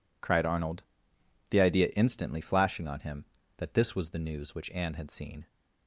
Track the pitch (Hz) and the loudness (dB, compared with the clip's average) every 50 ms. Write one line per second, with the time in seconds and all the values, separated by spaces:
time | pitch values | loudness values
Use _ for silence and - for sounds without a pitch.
0 | _ _ _ _ - - 90 85 80 82 85 85 82 80 82 90 _ _ _ _ | _ _ _ _ 0 2 2 4 4 2 0 0 -2 -4 -6 -8 _ _ _ _
1 | _ _ _ _ _ _ _ _ _ _ - 101 92 90 80 92 90 - - 101 | _ _ _ _ _ _ _ _ _ _ 4 6 6 6 6 4 2 4 4 2
2 | 110 123 - - 87 58 64 82 - - 95 95 95 95 - - 85 76 71 71 | 2 2 2 0 -4 -6 -6 -8 -4 0 2 2 2 2 0 -6 -6 -8 -8 -8
3 | - 78 71 71 - _ _ _ _ _ _ - - - _ 120 117 - - 98 | -8 -8 -10 -10 -12 _ _ _ _ _ _ -10 -10 0 _ 2 2 2 0 -2
4 | 85 80 - 82 80 80 78 73 73 - - 82 - - - 90 87 82 78 80 | -4 -4 -6 -6 -4 -4 -6 -6 -8 -8 -10 -10 -10 -8 -6 -4 -4 -4 -4 -8
5 | 78 73 - - 76 71 - 73 76 _ _ _ _ _ _ _ _ | -8 -8 -8 -8 -8 -10 -10 -14 -16 _ _ _ _ _ _ _ _